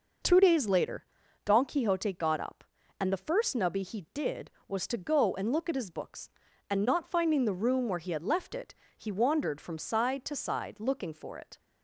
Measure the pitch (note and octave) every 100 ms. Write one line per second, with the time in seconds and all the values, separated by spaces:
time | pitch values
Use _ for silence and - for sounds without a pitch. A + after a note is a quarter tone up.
0 | _ _ - F4+ F#4+ E4 A3 F#3 D#3+ -
1 | _ _ _ _ - G#3+ C#4 D4 A3+ F#3+
2 | G#3 F3 D#3 D#3 - - - _ _ _
3 | F#3+ F#3 - F#4 A#4 B3 F3+ F#3+ F#3+ G#3+
4 | D#3+ C#4+ C#4 A#2+ D#3+ _ _ G3 - G#3+
5 | F3 D#4 G#3+ E3+ G#3 D4 E4+ C4 G3+ D#3+
6 | - - - _ _ _ _ G3 G#3+ E4
7 | - E4+ E4+ D4+ A#3 F3+ A3+ C4 A#3+ F3
8 | E3+ D#3 F3 E4 - B2+ - - _ _
9 | A3 F#3+ B3+ D#4+ F3+ D3 - E3 - A3
10 | A#3+ C4+ - D4 - C3 G2 A2+ A3+ C4+
11 | E3+ D3+ B2+ D#2+ - - _ _